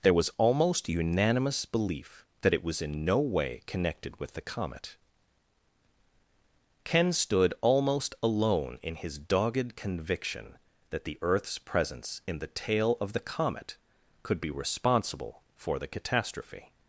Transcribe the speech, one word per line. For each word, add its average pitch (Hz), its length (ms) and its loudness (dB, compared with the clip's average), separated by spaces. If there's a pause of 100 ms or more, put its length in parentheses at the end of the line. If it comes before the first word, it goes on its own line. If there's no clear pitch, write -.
There 95 120 8
was 85 220 4
almost 147 520 4
unanimous 101 760 2
belief 95 600 -2 (160)
that 87 140 6
it - 80 -2
was 82 180 -2
in 76 240 -4
no 95 140 4
way 80 480 0
connected - 520 -2
with 71 140 -8
the - 80 -8
comet. - 540 -8 (1900)
Ken 170 300 2
stood 92 480 4
almost 139 640 2
alone 104 580 0
in 82 140 -6
his 76 240 -8
dogged 113 560 0
conviction 85 840 -6 (320)
that - 160 -6
the 76 160 -8
Earth's 90 380 0
presence - 680 -2
in 82 140 -4
the - 80 -6
tail 110 540 0
of 101 100 -4
the - 80 -2
comet - 580 -6 (460)
could 92 160 -2
be 80 120 -4
responsible 69 920 -2 (160)
for 76 200 -2
the 69 100 -6
catastrophe. - 840 -4 (160)